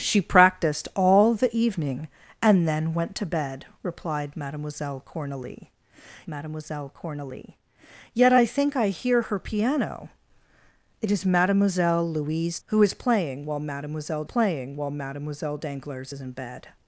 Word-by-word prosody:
"She 210 Hz, -, +3 dB
practiced 180 Hz, -5 st, +5 dB
all 195 Hz, +4 st, +6 dB
the 230 Hz, +1 st, 0 dB
evening, 160 Hz, -, -1 dB, 0.3 s
and 195 Hz, -7 st, +6 dB
then 155 Hz, +1 st, -1 dB
went 170 Hz, +3 st, -3 dB
to 210 Hz, -, -3 dB
bed," 145 Hz, -6 st, -4 dB, 0.2 s
replied 150 Hz, -4 st, -5 dB
Mademoiselle 145 Hz, -2 st, -7 dB
Cornélie 140 Hz, -5 st, -9 dB, 0.6 s
Mademoiselle 150 Hz, -1 st, -8 dB
Cornélie. 145 Hz, -5 st, -10 dB, 0.6 s
"Yet 250 Hz, +1 st, +6 dB
I 250 Hz, -2 st, +7 dB
think 280 Hz, +4 st, 0 dB
I 225 Hz, -6 st, +2 dB
hear 240 Hz, +6 st, +1 dB
her 205 Hz, -3 st, -3 dB
piano." 225 Hz, +10 st, -2 dB, 0.9 s
"It 215 Hz, -, -1 dB
is 195 Hz, -2 st, 0 dB
Mademoiselle 180 Hz, -2 st, +3 dB
Louise 160 Hz, +2 st, -2 dB
who 215 Hz, 0 st, +3 dB
is 205 Hz, -, +5 dB
playing 165 Hz, -, -1 dB
while 150 Hz, -1 st, -4 dB
Mademoiselle 150 Hz, +1 st, -5 dB
playing 155 Hz, -, -1 dB
while 145 Hz, -1 st, -4 dB
Mademoiselle 145 Hz, +1 st, -6 dB
Danglars 140 Hz, -2 st, -8 dB
is 140 Hz, -1 st, -10 dB
in 130 Hz, -1 st, -9 dB
bed." 125 Hz, -1 st, -11 dB
155 Hz, 135 wpm, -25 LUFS, 145-200 Hz, 0.9 s, I